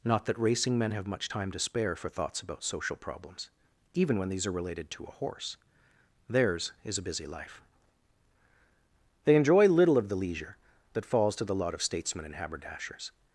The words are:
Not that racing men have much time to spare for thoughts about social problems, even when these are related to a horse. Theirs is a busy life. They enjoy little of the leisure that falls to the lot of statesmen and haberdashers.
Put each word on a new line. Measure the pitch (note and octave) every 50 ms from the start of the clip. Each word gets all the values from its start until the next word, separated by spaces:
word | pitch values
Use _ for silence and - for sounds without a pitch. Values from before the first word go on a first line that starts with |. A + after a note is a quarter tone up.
| _
Not | A#2 A2+ G#2+ -
that | - A2 -
racing | A2+ A2 A#2+ - - B2+ B2
men | A#2+ A2+ G#2+
have | G#2 G#2 F#2
much | G2+ F#2+ - -
time | - - G#2+ G2 F#2+
to | F2 F#2
spare | - - - A#2+ A2 F#2+ E2+
for | - - E2+
thoughts | - - D#2+ - - -
about | - F#2 E2 -
social | - - - D#2+ - - -
problems, | - - - C#2 - - D2 G2 - - - _ _ _ _ _ _ _ _ _
even | F3 F#3 D3+ B2 G2
when | F#2 F#2+
these | F#2+ F#2+ F#2
are | G2
related | F2+ F2+ F2 F2+ E2+ E2 D#2+ D#2+
to | - - -
a | -
horse. | - - - - - - - - - _ _ _ _ _ _ _ _ _ _ _ _ _ _ -
Theirs | A2+ C3 B2+ G2+ F2 E2+ - - - _ _
is | - G2
a | G2
busy | F2+ F2+ D#2+ - D#2
life. | C#2+ E2 D#2 C#2+ - - - _ _ _ _ _ _ _ _ _ _ _ _ _ _ _ _ _ _ _ _ _ _ _ _ _ _ _ _ _ _ _ _ _
They | D3+ D3+
enjoy | D3+ D3 C#3 F3 G3 G#3 G3
little | E3+ E3 F3+ E3+ D3 B2
of | G#2+ G2
the | G2+
leisure | F#2 G2 F2+ E2+ D#2 D#2 - - _ _ _ _ _ _ _
that | _ A2+ G#2
falls | - - A#2 G#2 G#2 G2+
to | - A2+
the | G2+ G2
lot | F#2+ F2 F2 E2
of | -
statesmen | - - - E2+ E2 - - E2 D#2
and | D2+ D2+
haberdashers. | E2+ E2+ D2+ D#2 D2+ - - D#2+ - - - - - - - _ _ _ _